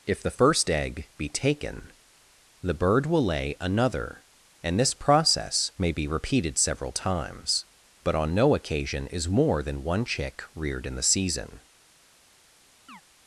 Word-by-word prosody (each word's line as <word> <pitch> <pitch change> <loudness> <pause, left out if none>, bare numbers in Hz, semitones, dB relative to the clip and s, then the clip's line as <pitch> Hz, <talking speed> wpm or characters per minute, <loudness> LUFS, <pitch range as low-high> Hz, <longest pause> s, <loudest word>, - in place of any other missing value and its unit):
If - - -3
the - - -2
first - - +4
egg 70 -5 -3
be 75 - -6
taken 145 +2 -3 0.7
the - - -2
bird 105 +11 +2
will 160 -4 +3
lay 70 - -2
another, 105 +8 -2 0.4
and 85 +2 -1
this 130 +1 +4
process 150 +1 +4
may 85 -3 +1
be 75 -2 -4
repeated 80 - -1
several - - +1
times, 90 -7 -2 0.4
but - - 0
on 80 +2 -1
no 140 +7 +6
occasion 70 - -4
is 85 +1 -4
more 120 - +2
than 70 -2 -7
one 90 - -1
chick - - -5
reared 70 -5 -6
in 65 - -7
the 65 - -9
season. 95 +2 +2
85 Hz, 145 wpm, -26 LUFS, -, 0.7 s, no